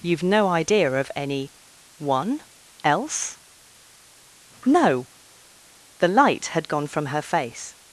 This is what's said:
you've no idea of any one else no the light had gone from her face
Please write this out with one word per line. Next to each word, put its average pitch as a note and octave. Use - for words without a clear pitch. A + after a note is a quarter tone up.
you've E3+
no G3
idea E3+
of C3+
any C#3
one D3+
else E3+
no A3
the F3+
light G3+
had -
gone D3
from D3+
her D3
face -